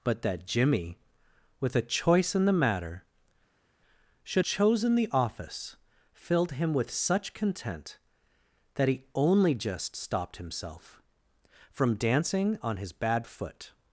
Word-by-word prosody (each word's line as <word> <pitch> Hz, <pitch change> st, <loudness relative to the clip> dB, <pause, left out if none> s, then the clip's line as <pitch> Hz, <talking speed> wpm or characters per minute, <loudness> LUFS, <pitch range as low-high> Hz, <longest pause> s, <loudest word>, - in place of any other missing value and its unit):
But 120 Hz, -4 st, -1 dB
that 90 Hz, -1 st, -3 dB
Jimmy, 105 Hz, -6 st, +1 dB, 0.6 s
with 130 Hz, -1 st, -2 dB
a 120 Hz, -, +4 dB
choice 170 Hz, -, +3 dB
in 190 Hz, 0 st, +3 dB
the 200 Hz, -, +5 dB
matter, 95 Hz, -, 0 dB, 1.2 s
should 185 Hz, -1 st, +1 dB
chosen 220 Hz, +6 st, +3 dB
the 230 Hz, -3 st, +2 dB
office 125 Hz, -5 st, -2 dB, 0.4 s
filled 175 Hz, -2 st, 0 dB
him 160 Hz, +3 st, -1 dB
with 125 Hz, -4 st, 0 dB
such 190 Hz, +2 st, +1 dB
content 120 Hz, -, -5 dB, 0.8 s
that 135 Hz, -1 st, +2 dB
he 130 Hz, 0 st, -1 dB
only 170 Hz, +3 st, +5 dB
just 105 Hz, -4 st, -4 dB
stopped -, -, -4 dB
himself 85 Hz, -1 st, -10 dB, 0.7 s
from 125 Hz, -5 st, +1 dB
dancing 170 Hz, -, +1 dB
on 115 Hz, -3 st, -3 dB
his 95 Hz, -2 st, -8 dB
bad 115 Hz, +4 st, -1 dB
foot. -, -, -11 dB
130 Hz, 130 wpm, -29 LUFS, 110-180 Hz, 1.2 s, the